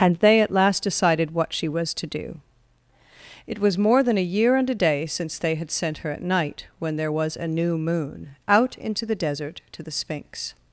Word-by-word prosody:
And 175 -2 +5
they 215 +4 +7
at 215 - +2
last 190 0 +4
decided 165 -5 +1
what 165 -1 -1
she 165 - -2
was 165 +1 -2
to - - -6
do. - - -8 1.1
It 225 - -8
was 205 -3 +2
more 220 +6 +5
than 240 -5 +2
a 190 - +2
year 215 +8 +3
and 265 -1 +2
a 260 - -1
day 160 - +1
since 160 0 -4
they 160 -1 -1
had 160 0 -8
sent 160 -3 -2
her 155 - -5
at 145 - -8
night, 180 -4 -2
when 160 -2 -3
there 155 0 -2
was 155 +1 -2
a 165 - -6
new 165 +1 0
moon, 160 -3 -4 0.2
out 220 +5 +4
into 215 +1 -4
the 225 0 -1
desert 150 -4 -5
to 160 - -12
the 160 - -12
Sphinx. 150 0 -6
170 Hz, 220 wpm, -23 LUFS, 160-205 Hz, 1.1 s, they